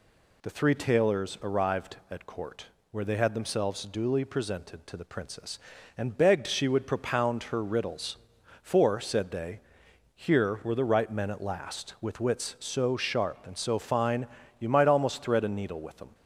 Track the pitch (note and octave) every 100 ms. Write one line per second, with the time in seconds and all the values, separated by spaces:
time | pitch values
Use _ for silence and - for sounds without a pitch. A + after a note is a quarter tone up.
0 | _ _ _ _ - - D3 C#3 - A#2
1 | A2 G2+ F#2+ - G#2 G2+ F#2+ F#2+ - -
2 | _ F2+ - - E2 - - _ _ G#2+
3 | G#2 G#2+ A2+ G#2+ G#2+ A2 G2+ G2 G2+ G#2
4 | A#2+ C3+ C3+ C#3+ G#2+ F#2 - E2 - F2+
5 | F2 - E2 - - - - - - -
6 | B2 G#2+ F3 F#3 A#2 - C3+ C3 C3 C#3
7 | - B2 A#2+ A#2 - A#2 G#2 A2+ G2+ D#2+
8 | - - _ _ _ - - F#3 C3 G#2+
9 | - A2+ F#2 F#2 E2+ G#2 _ _ - _
10 | _ _ - D3 G2+ A2 A#2 A#2 B2+ A2
11 | A2+ G#2+ G2+ G#2 G2 F2+ F2+ - - -
12 | A2 - A#2+ A2+ - - - - B2+ B2+
13 | - B2 F#2+ - - F2+ - A2 - A#2+
14 | A#2 A#2+ A#2+ - - _ A2+ C#3 C#3+ C#3+
15 | C3 - - A2+ G#2 G2+ F#2+ E2 D#2 -
16 | C2+ -